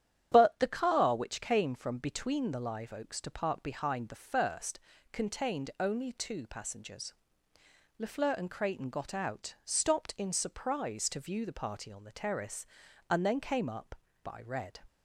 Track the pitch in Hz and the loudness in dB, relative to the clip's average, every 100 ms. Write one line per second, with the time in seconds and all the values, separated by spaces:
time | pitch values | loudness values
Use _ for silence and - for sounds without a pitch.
0 | _ _ _ 233 233 _ 254 - 349 320 | _ _ _ 10 10 _ 0 4 4 6
1 | 147 117 - - - 233 151 123 127 123 | 6 4 -2 -6 2 2 2 -2 -4 -2
2 | 143 - 247 294 240 127 120 110 113 107 | -4 -4 -2 0 0 -2 -4 -6 -8 -10
3 | 113 - - - 160 - 147 120 147 127 | -10 -10 -10 -2 -2 -2 -6 -4 -2 -2
4 | 110 - - 262 127 80 - - - - | -4 -10 -2 2 2 0 -8 -10 -18 -20
5 | _ - 214 - 262 165 135 - 196 220 | _ -4 -4 -2 -2 -2 -4 -2 -2 0
6 | 262 - - 202 113 113 - 107 104 101 | -4 -8 -6 -6 -6 -10 -10 -10 -14 -10
7 | - _ _ _ _ _ - - _ - | -12 _ _ _ _ _ -20 -20 _ -10
8 | 220 - 285 269 180 - 202 190 131 143 | -8 0 2 2 -4 0 -2 0 -4 -4
9 | - 190 165 107 - - - - - 311 | -4 -4 -4 -4 -12 -14 -4 0 2 2
10 | - - 196 - - - 254 285 170 107 | 0 -6 -2 -2 -4 -4 -2 -2 -2 -2
11 | - 143 135 202 220 - 113 104 - 101 | -4 -4 -4 -4 -4 -4 -6 -6 -10 -14
12 | 107 - 208 165 101 - - - - - | -14 -6 -2 -2 -4 -10 -12 -20 -20 -20
13 | _ 175 190 269 - 262 151 110 - - | _ 2 4 0 0 -2 -2 -6 -10 -18
14 | _ _ - 113 113 131 92 - - _ | _ _ -12 -12 -6 -6 -6 -14 -20 _